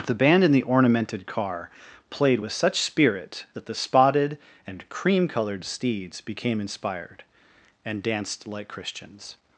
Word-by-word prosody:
The 125 - 0
band 155 - +6
in 175 - +6
the 135 -3 +5
ornamented 115 -5 +2
car 95 -6 -6 0.4
played 135 -4 +2
with 110 0 -7
such - - +1
spirit - - 0
that - - -13
the - - -8
spotted 145 +3 +3 0.3
and 95 -2 -14
cream 185 -1 +1
coloured 105 - -4
steeds 100 -4 -5
became 110 0 -4
inspired, 100 0 -8 0.6
and 105 -3 -6
danced 110 -1 -4
like 105 -1 -10
Christians. 100 0 -12
115 Hz, 145 wpm, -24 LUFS, 105-135 Hz, 0.6 s, band